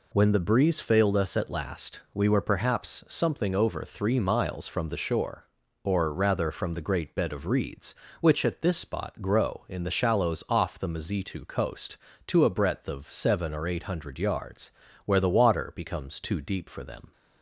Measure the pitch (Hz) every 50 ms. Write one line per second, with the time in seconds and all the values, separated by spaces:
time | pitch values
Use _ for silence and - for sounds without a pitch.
0 | _ _ - 104 104 107 101 98 87 92 110 123 143 165 160 - - - 113 110
1 | 110 101 101 101 98 92 - 110 104 - - 80 78 76 87 - - - - -
2 | _ _ _ 101 101 104 104 101 98 - 104 92 101 127 123 - - - - -
3 | - - - - 165 165 147 - 107 98 92 98 113 110 90 80 80 - - -
4 | 101 113 127 127 98 92 104 120 98 80 - - - - - 90 82 80 82 -
5 | - - 123 113 87 - - - _ _ _ _ _ _ _ _ _ 98 92 90
6 | 82 78 73 85 98 101 95 85 85 78 - - 98 87 85 82 78 - 95 90
7 | 80 - _ - 90 80 76 73 76 87 120 139 90 60 - - - - - _
8 | - - - - - 165 151 - - 120 - _ - 175 170 - - _ - -
9 | - - _ - - 95 101 110 92 64 - - - - 95 90 87 87 - -
10 | - 117 113 104 92 85 82 - - - 117 110 95 - - - - 87 82 80
11 | 78 85 101 101 95 - - - - - - - 107 69 - - - - - _
12 | _ - - _ - - - 175 147 113 90 107 104 92 76 - _ 82 71 69
13 | 71 - - - - 127 104 87 85 78 76 76 80 87 90 85 - - 90 80
14 | - 85 73 - 92 104 90 69 - - - - - - _ _ - - - -
15 | _ - 98 95 92 92 87 113 123 117 101 80 - - - - 85 - 87 78
16 | 69 67 - - - - 101 78 71 - 98 92 82 - - - 67 - 58 -
17 | - - _ _ _ _ _ _